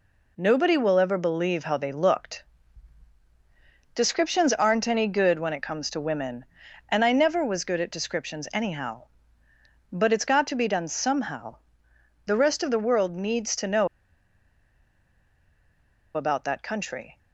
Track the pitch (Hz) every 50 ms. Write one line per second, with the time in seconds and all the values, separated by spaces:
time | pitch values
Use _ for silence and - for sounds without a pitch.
0 | _ _ _ _ _ _ _ - 175 202 233 269 339 349 339 294 240 202 185 185
1 | 185 180 202 185 175 170 165 165 175 185 180 165 143 160 151 135 139 139 135 147
2 | 170 190 151 - - - - - - _ _ _ _ _ _ - - - - -
3 | - - _ _ _ _ _ _ _ _ _ _ _ - _ _ _ _ _ -
4 | 240 - - - 330 - - 370 339 269 226 - 208 220 220 226 214 233 233 226
5 | 220 208 190 208 196 180 170 156 160 165 156 139 - - 160 156 143 - - 160
6 | 147 156 156 147 139 127 120 120 - _ _ - - - - - _ _ - 214
7 | 226 233 247 269 302 320 311 349 311 233 196 175 - - 180 165 170 - - 165
8 | - - - 160 - - 160 156 147 - - 214 233 202 160 143 135 120 113 123
9 | - _ _ _ _ _ _ _ _ _ _ _ _ _ _ _ _ _ - 175
10 | 214 226 220 214 - - 269 285 294 - 294 240 240 214 202 180 170 160 - -
11 | - 254 277 294 226 - 147 117 110 113 113 _ _ _ _ _ _ _ _ _
12 | _ _ _ _ _ - 208 220 277 302 294 - 349 294 240 220 208 240 247 220
13 | 190 180 170 175 196 208 233 233 214 - - - - 196 196 220 202 170 _ _
14 | _ _ _ _ _ _ _ _ _ _ _ _ _ _ _ _ _ _ _ _
15 | _ _ _ _ _ _ _ _ _ _ _ _ _ _ _ _ _ _ _ _
16 | _ _ - 156 139 151 147 135 _ 143 135 - - - 214 214 - - - 131
17 | - - - _ _ _